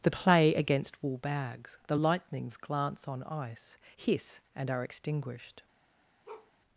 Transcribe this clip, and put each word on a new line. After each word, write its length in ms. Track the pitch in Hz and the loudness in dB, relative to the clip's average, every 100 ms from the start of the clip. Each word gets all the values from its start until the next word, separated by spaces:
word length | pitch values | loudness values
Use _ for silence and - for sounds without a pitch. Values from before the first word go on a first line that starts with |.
The 60 | 165 | 2
play 460 | - - 175 156 | 2 6 8 8
against 480 | - 147 139 143 - | 4 2 0 0 -6
wool 160 | 147 127 | -6 -4
bags, 580 | 143 143 127 120 117 - | -4 -4 -6 -10 -16 -20
the 100 | - | -2
lightnings 640 | 151 156 175 _ 135 123 - | 2 4 2 _ -8 -8 -10
glance 520 | - 147 143 - - | -4 -2 -2 -4 -8
on 160 | 127 | -8
ice, 540 | - 156 123 113 - - - | -6 -8 -8 -10 -16 -20 -20
hiss, 460 | - - 185 - - _ | -6 0 0 -2 -14 _
and 160 | - 131 | -8 -4
are 140 | 127 | -4
extinguished. 800 | 123 - - 151 127 120 - - _ _ _ _ _ _ - 440 _ _ _ | -4 -8 -4 -4 -4 -12 -16 -20 _ _ _ _ _ _ -18 -18 _ _ _